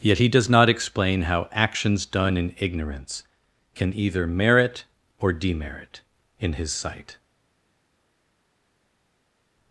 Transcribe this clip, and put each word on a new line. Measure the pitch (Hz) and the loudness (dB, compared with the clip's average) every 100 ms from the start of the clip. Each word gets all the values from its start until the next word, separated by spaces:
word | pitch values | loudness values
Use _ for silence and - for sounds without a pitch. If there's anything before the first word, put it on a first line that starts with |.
Yet | 107 98 | 2 2
He | 120 | 4
does | 127 113 | 4 4
not | 120 117 | 6 6
explain | 117 - - 95 95 | 2 -4 -2 0 0
how | 85 87 87 | 0 -2 -2
actions | 107 110 - 107 101 - | -2 -2 0 -2 -2 -2
done | 98 95 | -2 0
in | 90 87 - | 0 -4 -4
ignorance | 98 85 78 71 65 - _ _ _ _ _ - | -6 -4 -6 -8 -12 -16 _ _ _ _ _ -4
can | 95 | -4
either | 104 101 90 85 | -2 -4 -2 -4
merit | 87 107 123 123 - - _ _ _ | 0 4 4 2 -4 -20 _ _ _
or | 98 | -2
demerit | 82 95 80 73 69 - - _ _ _ _ | 0 -4 -4 -8 -12 -18 -20 _ _ _ _
in | 95 | -6
His | 78 80 | -4 -6
sight. | - 82 78 - - _ _ _ _ _ _ _ _ _ _ _ _ _ _ _ _ _ _ _ _ _ _ _ _ _ | -8 -10 -12 -20 -20 _ _ _ _ _ _ _ _ _ _ _ _ _ _ _ _ _ _ _ _ _ _ _ _ _